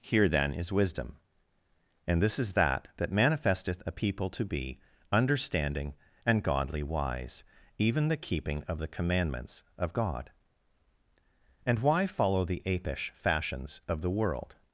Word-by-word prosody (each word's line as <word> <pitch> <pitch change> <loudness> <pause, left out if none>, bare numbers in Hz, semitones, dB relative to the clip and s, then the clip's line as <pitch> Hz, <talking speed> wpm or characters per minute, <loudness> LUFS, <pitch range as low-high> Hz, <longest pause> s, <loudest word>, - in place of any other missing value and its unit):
Here 105 -4 +5
then 70 -4 +2
is 85 +4 -4
wisdom, 95 -3 0 0.9
and 85 -1 +3
this 105 +4 +5
is 115 -7 +1
that - - +3
that - - -2
manifesteth 95 - +3
a 85 - -3
people 95 +1 -2
to 115 - -2
be, 65 - -5 0.3
understanding, 90 - +2 0.3
and 110 -3 +4
godly 70 +2 0
wise, 70 -5 -3 0.3
even 115 +8 +3
the 160 0 +2
keeping 75 - -3
of 85 -3 -4
the 80 0 -5
commandments 85 -5 -2
of - - -3
God. - - -2 1.3
And 120 -2 +3
why 155 +8 +4
follow 95 - +2
the 90 0 -4
apish 90 -1 -2
fashions 65 - -1
of 80 -2 -2
the 90 - 0
world? 100 -1 -2
90 Hz, 145 wpm, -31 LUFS, 75-110 Hz, 1.3 s, Here